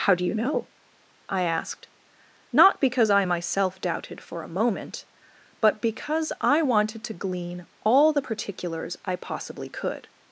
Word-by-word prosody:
"How 190 - +6
do 180 0 -2
you - - 0
know?" 230 +7 -1 0.6
I 190 -2 0
asked, 165 -2 -3 0.6
not 390 - +7
because 250 -5 +3
I 200 0 +5
myself 185 +2 0
doubted 170 -2 -4
for 170 - -8
a 165 - -10
moment, 220 +1 -1 0.6
but 215 -1 +3
because 300 +8 -1
I 300 +3 +4
wanted 220 -5 +1
to 220 - -5
glean 180 -2 -6 0.2
all 280 +8 +6
the 285 -2 +1
particulars 180 -7 -5
I 185 -1 -1
possibly - - -7
could. - - -5
205 Hz, 150 wpm, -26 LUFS, 180-235 Hz, 0.6 s, not